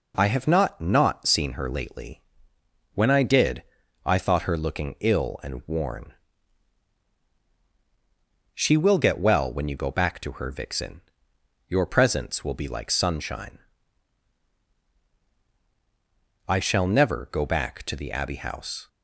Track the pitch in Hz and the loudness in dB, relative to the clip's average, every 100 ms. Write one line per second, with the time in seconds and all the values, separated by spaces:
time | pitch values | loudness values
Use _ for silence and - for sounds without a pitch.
0 | _ - 104 127 - 175 196 - 82 120 | _ 0 2 2 2 4 2 -2 2 4
1 | 131 - - - 71 65 65 67 62 - | 2 0 -2 0 0 -4 -4 -4 -6 -10
2 | - - _ _ - _ _ _ _ - | -12 -14 _ _ -20 _ _ _ _ 0
3 | 113 139 120 135 76 - - _ _ _ | 4 4 4 4 4 -2 -12 _ _ _
4 | - 92 - 87 - 85 78 - 73 - | 0 0 2 0 2 -2 -2 -4 -8 -2
5 | 113 92 62 - 71 64 - 80 69 55 | 0 2 0 -6 -10 -10 -4 -4 -2 -6
6 | 73 _ _ _ _ _ _ _ _ _ | -14 _ _ _ _ _ _ _ _ _
7 | _ _ _ _ _ _ _ _ _ _ | _ _ _ _ _ _ _ _ _ _
8 | _ _ _ _ _ - - 156 180 190 | _ _ _ _ _ -6 2 4 4 4
9 | 113 - 101 87 65 69 73 69 69 80 | 2 2 4 4 2 -2 -4 -2 -2 0
10 | 90 - 69 65 65 69 - - 50 - | 0 -2 -10 -8 -8 -8 -8 -8 -8 -12
11 | _ _ _ _ _ _ _ 92 85 - | _ _ _ _ _ _ _ 0 2 4
12 | 127 - 58 - 71 67 71 57 55 - | 4 2 -6 -6 -6 -6 -6 -8 -4 0
13 | 90 80 - - - - _ _ _ _ | 0 -2 -6 -10 -10 -18 _ _ _ _
14 | _ _ _ _ _ _ _ _ _ _ | _ _ _ _ _ _ _ _ _ _
15 | _ _ _ _ _ _ _ _ _ _ | _ _ _ _ _ _ _ _ _ _
16 | _ _ _ _ - 95 - 101 92 113 | _ _ _ _ -2 -2 2 2 4 4
17 | 143 58 - - 71 80 127 - - - | 4 0 -4 -2 0 0 -2 -8 -10 -8
18 | 69 67 69 71 - - - - - _ | -6 -6 -6 -6 -8 -8 -10 -12 -16 _